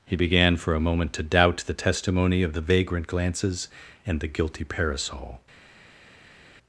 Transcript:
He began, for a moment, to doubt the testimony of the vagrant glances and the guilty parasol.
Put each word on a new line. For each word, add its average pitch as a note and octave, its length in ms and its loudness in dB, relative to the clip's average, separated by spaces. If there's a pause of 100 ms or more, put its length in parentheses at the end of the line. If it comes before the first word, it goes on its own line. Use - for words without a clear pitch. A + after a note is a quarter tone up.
He F#2+ 100 -2
began, F2 420 4
for E2+ 160 -2
a D#2+ 60 0
moment, E2+ 340 0
to D#2+ 100 -8
doubt F2 420 4
the E2 80 -6
testimony F#2 720 0
of D#2+ 100 -2
the E2 80 -4
vagrant F2 460 0
glances F2+ 640 -4 (360)
and E2 160 -2
the - 60 -6
guilty D#2 380 -4
parasol. - 760 -6 (1300)